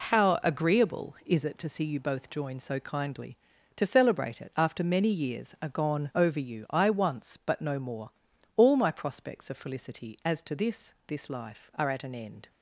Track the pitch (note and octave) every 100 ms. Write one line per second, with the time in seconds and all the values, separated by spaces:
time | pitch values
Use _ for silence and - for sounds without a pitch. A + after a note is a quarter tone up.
0 | - A3+ G3 E3+ - C#3 E3 G#3+ A#3 -
1 | - - - E3 D3 - D#3+ - D#3 D3
2 | C#3 C3+ - D3+ C#3 C3 - C#3 - C#3+
3 | C#3+ B2+ A#2+ A#2 _ _ _ - G3 C4
4 | B3+ D#3+ B2+ A2 - - D#3+ - F3 F3+
5 | A3 F#3+ C3+ A#2+ B2 - D#3 - D3+ D3+
6 | C#3+ E3 F3 D3 B2+ A2+ G#2+ D#3 G3+ G3+
7 | F#3 A#2+ - - - - D3+ C#3 B2+ A2+
8 | A2 _ _ _ _ - B3 C#4 F3+ -
9 | C#3+ - - A#2 - C3+ C#3 C3 - -
10 | A#2 - E3 D#3+ - D3 A3+ G#3 - _
11 | - D3+ - B2+ A2+ G#2+ - - C#3+ C3+
12 | C3 B2 G#2+ G#2+ - _